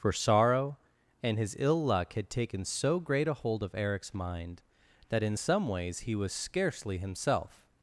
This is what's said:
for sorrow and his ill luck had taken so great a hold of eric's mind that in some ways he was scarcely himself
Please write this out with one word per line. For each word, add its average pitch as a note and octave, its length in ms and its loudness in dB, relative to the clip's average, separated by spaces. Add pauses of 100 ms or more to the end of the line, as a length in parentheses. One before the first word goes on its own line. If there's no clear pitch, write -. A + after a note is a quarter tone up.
for G#2 100 2
sorrow B2 680 4 (420)
and A2+ 160 0
his A2 220 -2
ill D#3 260 2
luck F#2+ 280 2
had G#2+ 180 -4
taken G#2 340 -4
so D#3+ 340 0
great D3+ 280 0
a D3+ 80 0
hold A2 260 -2
of F#2+ 140 -4
eric's G2+ 400 -2
mind F2 480 -6 (460)
that A2+ 120 2
in G#2+ 160 0
some F3+ 320 2
ways F2+ 340 -2
he A2+ 140 -2
was G2+ 160 0
scarcely C3+ 680 -2
himself G2 680 -2 (160)